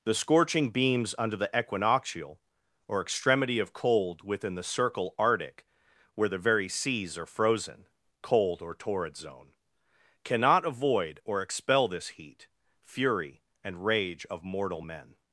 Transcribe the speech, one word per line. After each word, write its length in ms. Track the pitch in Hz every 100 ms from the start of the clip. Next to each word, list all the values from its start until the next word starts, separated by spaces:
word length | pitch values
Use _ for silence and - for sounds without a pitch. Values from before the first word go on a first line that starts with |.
The 120 | -
scorching 560 | 110 - 160 160 165 135
beams 420 | 127 131 123 110 -
under 180 | 113 104
the 120 | 101
equinoctial, 840 | 117 117 98 107 127 - 85 71 76 _ _ _ _ -
or 140 | 101
extremity 580 | 90 - 135 135 127 120
of 120 | 95
cold 520 | - 123 113 92 82
within 320 | 98 101 101
the 80 | 90
circle 500 | - - 123 - 95 -
arctic, 460 | 110 107 73 - _ _ _ _ _
where 140 | - 104
the 100 | 92
very 280 | 104 110 92
seas 520 | - 139 120 90 82
are 80 | 80
frozen, 580 | - 110 113 - 65 - _ _ _
cold 400 | - 120 95 85
or 100 | 85
torrid 420 | 85 - 98 82
zone, 380 | 73 78 64 71 _ _ _ _ _ _ _
cannot 420 | - 120 127 180
avoid 540 | 170 120 143 110 82 73
or 200 | - 101
expel 440 | 95 - - 135 117
this 220 | 87 -
heat, 380 | - 76 - - _ _ _
fury, 600 | - - 135 104 73 65 _ _
and 220 | 101 87
rage 400 | 101 110 92 82
of 180 | - 87
mortal 380 | 92 95 98 82
men. 360 | 80 78 62 _ _